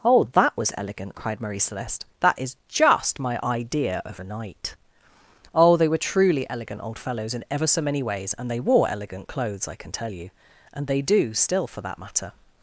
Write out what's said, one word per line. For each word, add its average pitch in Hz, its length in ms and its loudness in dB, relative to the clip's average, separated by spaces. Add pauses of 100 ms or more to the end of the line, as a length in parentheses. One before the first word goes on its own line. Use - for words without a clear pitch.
"Oh, 240 200 8 (100)
that 240 240 4
was 113 180 -2
elegant!" 98 380 -8
cried 110 260 -6
Marie 104 200 -4
Celeste; - 480 -6 (140)
"that 180 140 4
is 127 220 -8 (140)
just - 480 2
my 123 240 -2
idea 120 600 -2
of 92 160 -12
a 95 60 -12
Knight." 104 540 -10 (760)
"Oh, 170 220 8
they 160 140 4
were 160 80 2
truly 175 520 2
elegant 117 320 -8
old 110 160 -8
fellows 113 380 -4
in 117 160 -6
ever 147 160 0
so 160 140 0
many 143 200 0
ways, 101 380 -4
and 123 100 -6
they 120 120 -2
wore 190 280 4
elegant 101 380 -8
clothes, 107 400 -4
I 80 80 -10
can - 160 -14
tell 117 200 -6
you; 90 180 -10 (440)
and 143 140 -6
they 139 140 0
do 139 320 2
still, 170 340 0
for - 140 -10
that 95 180 -8
matter." 95 320 -4 (320)